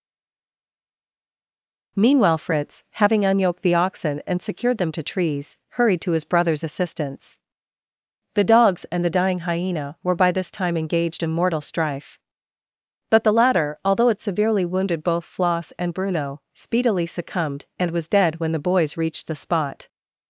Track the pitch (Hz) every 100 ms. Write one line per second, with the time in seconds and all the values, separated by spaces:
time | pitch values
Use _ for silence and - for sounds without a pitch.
0 | _ _ _ _ _ _ _ _ _ _
1 | _ _ _ _ _ _ _ _ _ -
2 | 226 285 190 160 - 156 147 - _ -
3 | 208 220 196 196 185 175 185 170 185 -
4 | 156 143 - 175 - 175 240 233 165 156
5 | - - 170 143 143 - _ - 240 180
6 | - 165 - 175 170 151 160 - 175 -
7 | 143 139 - - _ _ _ _ _ _
8 | _ _ _ - 202 226 226 180 - 180
9 | 175 175 185 180 170 170 185 170 143 -
10 | 180 175 185 185 180 - 180 165 156 165
11 | 170 - 160 165 180 160 - - 156 139
12 | - - _ _ _ _ _ _ _ _
13 | _ 220 220 220 247 196 147 156 196 196
14 | 247 233 - 185 214 214 175 185 190 165
15 | 170 170 - - 175 170 165 - 175 170
16 | 196 175 143 139 _ - - 233 247 185
17 | 170 - - 185 156 139 - - 175 170
18 | 160 202 175 156 165 160 165 185 156 -
19 | 165 - - 151 - 165 143 - - _
20 | _ _